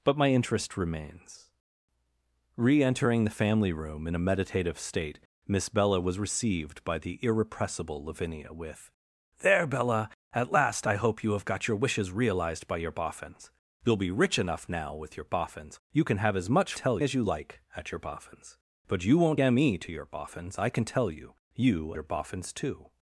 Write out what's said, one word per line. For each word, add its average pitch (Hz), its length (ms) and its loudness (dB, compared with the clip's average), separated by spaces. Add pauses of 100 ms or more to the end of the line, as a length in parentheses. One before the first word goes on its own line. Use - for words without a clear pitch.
But 143 140 4
my 139 140 4
interest 120 460 2
remains.' 82 720 -6 (1040)
Re 135 260 6
entering 123 400 4
the 104 160 -2
family 107 320 4
room 78 340 -6
in 85 80 -2
a 85 60 0
meditative 92 580 0
state, - 440 -6 (260)
Miss 98 220 0
Bella 101 320 2
was 90 180 -2
received 95 640 -2
by 82 160 -2
the 87 220 -8
irrepressible 107 800 -2
Lavinia 80 480 -8
with: 80 400 -12 (480)
'There, 180 280 2
Bella! 120 420 0 (240)
At 123 180 -2
last 131 360 2
I 104 80 4
hope 110 280 0
you 107 100 2
have 101 120 -2
got 95 220 -2
your 107 100 0
wishes 107 340 0
realized 90 560 -2
by 90 100 -2
your 82 140 -4
Boffins. 80 600 -8 (340)
You'll 117 120 4
be 92 140 0
rich 117 260 0
enough 87 300 -2
now 78 280 -6
with 78 200 -12
your 76 100 -10
Boffins. 80 540 -4 (120)
You 151 120 2
can 117 140 2
have 107 180 2
as 90 140 -2
much 175 240 2
tell 117 280 0
as 131 120 0
you 127 100 2
like 82 400 -4 (140)
at - 160 -10
your 87 80 -6
Boffins. - 580 -14 (300)
But 87 180 -2
you 127 120 8
won't 156 220 4
ME 131 400 4
to - 140 -10
your 73 140 -8
Boffins, 82 500 -10
I 104 120 0
can 120 160 0
tell 113 260 0
you - 240 -14 (200)
you 85 400 2
your 76 100 -6
Boffins 87 480 -6
too! 90 380 -6 (180)